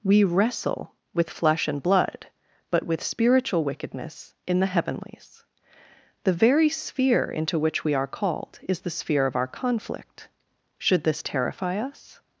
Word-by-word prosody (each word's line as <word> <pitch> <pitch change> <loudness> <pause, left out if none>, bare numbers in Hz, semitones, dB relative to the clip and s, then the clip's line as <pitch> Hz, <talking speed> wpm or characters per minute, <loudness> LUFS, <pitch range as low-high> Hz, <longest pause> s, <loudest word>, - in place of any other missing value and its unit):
"We 205 +1 +6
wrestle, 200 +6 0 0.2
with 170 -1 +1
flesh 155 -1 +2
and 145 -2 -3
blood,... 185 +1 +2 0.4
but - - +1
with 165 -2 -2
spiritual 235 -8 +3
wickedness 140 -1 -7
in 180 0 +2
the - - +4
heavenlies." 185 -3 -4 0.8
The 190 - +4
very 260 - +5
sphere 270 -5 +1
into 160 +1 -2
which 155 +1 0
we 150 - +1
are 135 -1 0
called 180 +5 -4
is 185 -2 -2
the - - -4
sphere 155 -4 0
of 135 - -2
our 125 0 +1
conflict. 235 - -5 0.5
Should 180 -5 +2
this 155 -2 0
terrify 180 +8 -2
us? 265 +6 -8
180 Hz, 150 wpm, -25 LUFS, 155-220 Hz, 0.8 s, We